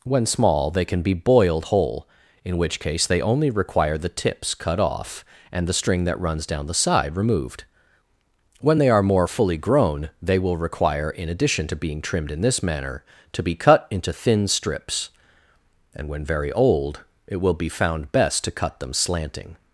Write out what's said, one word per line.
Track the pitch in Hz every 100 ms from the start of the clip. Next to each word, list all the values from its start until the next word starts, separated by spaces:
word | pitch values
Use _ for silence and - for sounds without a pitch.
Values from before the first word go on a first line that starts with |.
When | 123 131
small | 113 - 107 73 71
they | 90
can | 87 90
be | 85
boiled | 90 117 127 92 80
whole, | - 101 73 65 - _ _ _
in | - 87
which | 82 -
case | 80 80
they | - 87
only | 104 135 151
require | 104 - 90 78 78
the | 85
tips | - - - -
cut | - - 87
off | 85 - - - - - -
and | 90 85
the |
string | - - 90
that | 87 -
runs | 85 80 -
down | 76 73
the |
side | 85 - 151 71 82
removed. | 113 98 64 - - _ _ _ _ _ _ _ _ _
When | 143 156
they | 135
are | 110
more | 98 95
fully | 87 - 101 82
grown | 87 143 95 73 76 _
they | 87 95
will | 92 85
require, | 85 - 82 73 76
in | - 82
addition | 87 143 - 78
to | 78
being | 80 76
trimmed | - 90 73
in | 76
this | 95 -
manner, | 92 76 67 64 _ - _
to | -
be | 87
cut | 82 - 156 -
into | 98 90
thin | - 127 107 101
strips, | - 101 69 - - - _ _ _ _ _ _ _ _
and | - 73
when | 73
very | 73 78 71
old | 87 131 78 71 - - _ -
it | 95
will | 92
be | 80 80
found | - 87 80 71
best | 131 78 -
to | -
cut | - 80 -
them | 65
slanting. | - - 87 76 - - 85 _